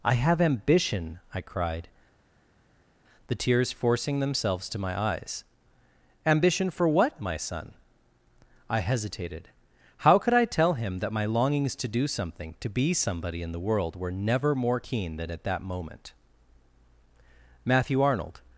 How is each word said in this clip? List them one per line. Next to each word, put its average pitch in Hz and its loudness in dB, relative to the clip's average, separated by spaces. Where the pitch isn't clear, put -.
"I 123 4
have 156 4
ambition," 117 2
I 92 -6
cried, 82 -4
the - -2
tears 120 0
forcing 123 0
themselves 117 -2
to 110 -6
my 95 -4
eyes. - -4
"Ambition 165 2
for 170 2
what, 190 2
my 87 -2
son?" - -8
I 113 -2
hesitated. 90 -4
How 165 8
could 240 2
I 240 6
tell 170 2
him 104 -2
that 104 -2
my 107 0
longings 135 2
to 123 -6
do 117 0
something, 82 -6
to - -4
be 135 0
somebody 85 -2
in 82 -6
the 85 -4
world 92 0
were 90 -4
never 120 0
more 123 0
keen 92 -4
than 82 -6
at 85 -10
that 92 -2
moment? 90 -8
Matthew 131 2
Arnold 107 0